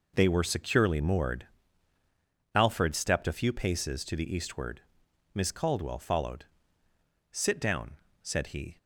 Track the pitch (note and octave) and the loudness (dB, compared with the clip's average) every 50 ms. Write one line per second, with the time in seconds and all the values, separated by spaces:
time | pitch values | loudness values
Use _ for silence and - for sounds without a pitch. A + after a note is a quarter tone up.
0 | _ _ - - F#2+ F#2 E2+ F2 E2+ - - F2+ - - - C3 A2 F#2+ D#2+ D2+ | _ _ 4 4 6 6 6 4 2 2 -2 -4 -4 2 4 4 4 4 2 2
1 | D2 E2+ F#2+ F#2 D2+ B1 B1 C2 - - _ _ _ _ _ _ _ _ _ _ | 2 2 2 2 0 0 -2 -6 -10 -16 _ _ _ _ _ _ _ _ _ _
2 | _ _ _ _ _ _ _ _ _ _ _ G#2 A2+ A2+ - - F2+ D#2+ D#2 - | _ _ _ _ _ _ _ _ _ _ _ 4 4 4 4 2 0 0 0 -2
3 | - - F2+ E2+ - F2+ E2 - - B2 A#2+ - - F#2+ F2 - - D#2 C2+ - | 2 2 2 2 2 -4 -4 0 -2 -2 -2 0 -2 -2 -2 -2 -4 -6 -6 -6
4 | - - F2+ D#2+ E2 - F#2 F2 - - - - C2 A#1+ A#1 - _ _ _ _ | -6 -6 -4 -4 -4 -4 -4 -6 -6 -6 -8 -8 -8 -8 -10 -12 _ _ _ _
5 | _ _ _ _ _ _ _ G2+ F#2+ - - - - E3 C#3+ G2 D#2 B1+ B1 - | _ _ _ _ _ _ _ -2 -2 -2 -4 -4 -2 -2 -2 -2 -4 -6 -8 -10
6 | - - F2+ E2 C2+ A#1+ B1 C2 - _ _ _ _ _ _ _ _ _ _ _ | -2 0 0 0 0 -2 -8 -12 -16 _ _ _ _ _ _ _ _ _ _ _
7 | _ _ _ _ _ _ - - - - - D#3 - A2 F#2 C2 A1+ A#1 C#2 - | _ _ _ _ _ _ -8 -4 -2 -2 -2 0 -2 -2 -2 -2 -4 -10 -14 -20
8 | _ _ _ _ _ - - D2+ C#2 - - D2 D2+ D2+ - _ _ | _ _ _ _ _ -4 -4 -4 -4 -4 -8 -10 -10 -10 -14 _ _